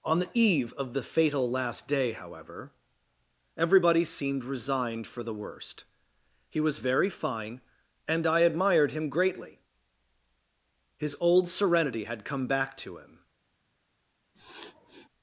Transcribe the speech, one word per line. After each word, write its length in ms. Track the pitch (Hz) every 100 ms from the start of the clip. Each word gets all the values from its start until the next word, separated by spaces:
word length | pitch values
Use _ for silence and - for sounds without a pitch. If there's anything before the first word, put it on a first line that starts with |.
On 140 | - 170
the 120 | 185
eve 400 | 240 226 160 117
of 200 | - 131
the 100 | 127
fatal 460 | - - 156 139 123
last 380 | 127 127 113 -
day, 260 | 143 127
however, 580 | 95 90 82 80 85 139 _ _ _ _ _ _ _ _
everybody 480 | - 165 185 170 165
seemed 400 | 165 - 139 139
resigned 640 | 120 131 139 135 120 113
for 160 | 110 -
the 120 | 113
worst. 520 | 107 98 - - - - _ _ _ _ _ _
He 100 | 151
was 200 | 156 -
very 300 | 123 131 190
fine, 520 | - 147 113 107 123 _ _ _ _ -
and 180 | 165
I 140 | 165 165
admired 520 | 170 156 196 175 143
him 180 | 143 156
greatly. 500 | 156 185 165 85 - _ _ _ _ _ _ _ _ _ _ _ _ _ _
His 180 | 151 -
old 280 | 175 180 175
serenity 560 | - 202 170 147 117
had 200 | 101 117
come 220 | - 139 123
back 280 | 135 131 -
to 200 | 98 85
him. 240 | 73 82 _ _ _ _ _ _ _ _ _ _ _ - - - - - _ - - _